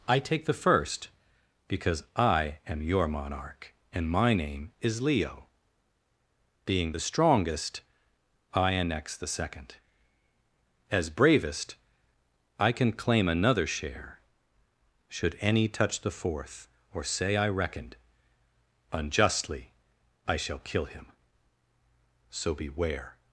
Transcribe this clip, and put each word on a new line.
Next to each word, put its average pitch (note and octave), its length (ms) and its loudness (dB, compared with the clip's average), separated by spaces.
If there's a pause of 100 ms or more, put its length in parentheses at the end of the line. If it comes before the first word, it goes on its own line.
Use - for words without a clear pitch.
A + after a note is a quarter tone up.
I B2+ 120 4
take D3+ 260 -2
the D3+ 80 2
first, - 560 2 (580)
because F2 360 0 (120)
I D#2+ 420 2 (100)
am D#2 140 -4
your E2+ 260 2
monarch, C#2+ 680 -8 (180)
and E2 160 -2
my A2 240 4
name D2 380 -4 (100)
is A2+ 180 -2
Leo: A#2+ 480 0 (1200)
Being F2 280 2
the D#2+ 140 -6
strongest, G#2+ 760 2 (720)
I F#2 180 4
annex E2+ 460 -2
the - 100 -8
second; - 480 -8 (1120)
As F2 200 0
bravest, G#2+ 640 2 (880)
I A2 100 4
can A#2+ 220 2
claim A2+ 340 2
another F2 400 2
share, - 540 -10 (880)
Should - 320 -4
any A2 260 2
touch - 340 -2
the G2 120 -4
fourth, - 560 -6 (240)
or D#2+ 100 -6
say F#2+ 320 -2
I G#2 140 2
reckoned F2 480 -4 (960)
Unjustly, D#2 800 0 (560)
I F2 80 0
shall - 220 -6
kill - 260 -2
him. - 260 -16 (1200)
So - 240 -2
beware." D2+ 600 -4 (160)